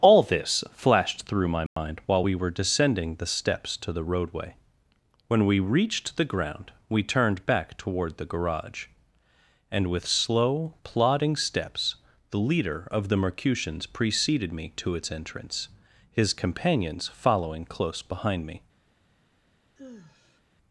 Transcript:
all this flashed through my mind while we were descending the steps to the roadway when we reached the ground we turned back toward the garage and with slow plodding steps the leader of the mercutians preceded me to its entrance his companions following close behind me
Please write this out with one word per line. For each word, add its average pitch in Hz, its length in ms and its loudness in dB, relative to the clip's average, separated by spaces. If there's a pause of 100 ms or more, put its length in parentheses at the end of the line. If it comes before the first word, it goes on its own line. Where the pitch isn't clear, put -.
all 190 220 10
this - 480 0
flashed - 560 2
through 98 220 2
my 82 140 0
mind 80 440 -6
while 92 180 4
we 98 100 2
were 90 180 -2
descending 95 640 0
the 87 100 -8
steps - 520 -4
to - 120 -8
the 82 140 -4
roadway 85 500 -4 (720)
when 110 180 4
we 101 140 6
reached 143 580 0
the 160 120 0
ground 80 420 -4 (180)
we 110 140 2
turned 107 420 0
back 98 320 -2
toward 90 400 -4
the 87 80 -8
garage 85 600 -4 (880)
and 95 180 0
with 87 160 -2
slow 131 760 0
plodding 143 500 2
steps - 600 -4 (340)
the 104 80 -2
leader 104 540 -2
of 101 160 -2
the 104 80 4
mercutians 92 680 -2
preceded 110 680 -2
me 80 240 -8
to 90 180 -4
its - 160 -6
entrance - 560 -10 (420)
his 110 240 0
companions 87 760 -2
following 82 560 0
close - 360 -4
behind 92 460 -4
me 78 160 -14 (2000)